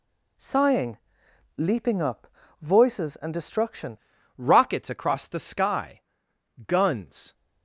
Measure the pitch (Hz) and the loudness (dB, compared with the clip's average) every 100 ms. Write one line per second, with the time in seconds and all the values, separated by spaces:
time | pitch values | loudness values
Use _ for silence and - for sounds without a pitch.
0 | _ _ _ _ - 269 285 240 120 110 | _ _ _ _ -2 2 2 2 -2 -8
1 | _ _ _ _ _ - 165 233 - 202 | _ _ _ _ _ -4 0 0 0 0
2 | 147 - - _ - _ 147 202 247 - | -2 -4 -16 _ -20 _ 2 6 6 2
3 | 156 - 160 165 - - 226 - 135 110 | -6 -4 -6 -4 -4 -2 -2 -4 -10 -12
4 | _ _ _ - 127 202 262 147 - 123 | _ _ _ -6 4 4 4 -4 -6 -6
5 | - - - 165 - - 196 175 82 - | -4 -4 -4 -6 -6 -2 -2 -2 -8 -18
6 | _ _ _ _ _ - 113 180 196 117 | _ _ _ _ _ -20 -2 2 2 0
7 | 82 - - _ _ _ | -8 -12 -14 _ _ _